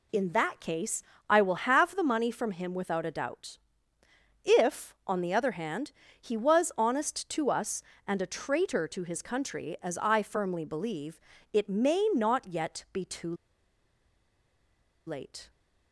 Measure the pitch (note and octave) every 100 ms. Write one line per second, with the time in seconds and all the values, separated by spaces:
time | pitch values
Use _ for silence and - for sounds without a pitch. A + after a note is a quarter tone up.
0 | _ G#3 F#3+ F#3+ E4+ - - E3 G#3+ -
1 | _ - - G#3+ F#3+ F3 B3 C4+ E4+ F#4
2 | D#4 A3+ A#3 A3+ A3+ F3 F3+ F3+ F3+ E3
3 | D#3+ D#3 B2 A#2+ - - _ _ _ _
4 | _ _ _ _ - A4 A#3 - - _
5 | - F#3 F3 G3+ B3+ E3+ D#3 F3 D4 _
6 | - _ - A3 C4 E4 E4 - A3+ C4+
7 | D4+ - - - - D#3 E3+ - - -
8 | - G3 F#3 - - C#4+ G4 G#3+ D#3 -
9 | F3 E3+ - B3 C#4 D#3 C#3+ F3 F3+ E3+
10 | G#3+ A3 G3+ G#3+ G3 E3+ D3+ D#3 A3+ F3
11 | D3 - _ - _ G#3+ G3+ G3 C4 F4
12 | G#4+ D#4+ G#3+ B3+ G3 E3 D#3 - - G3
13 | F3+ - E3+ E3+ _ _ _ _ _ _
14 | _ _ _ _ _ _ _ _ _ _
15 | - D3 - - - _ _ _ _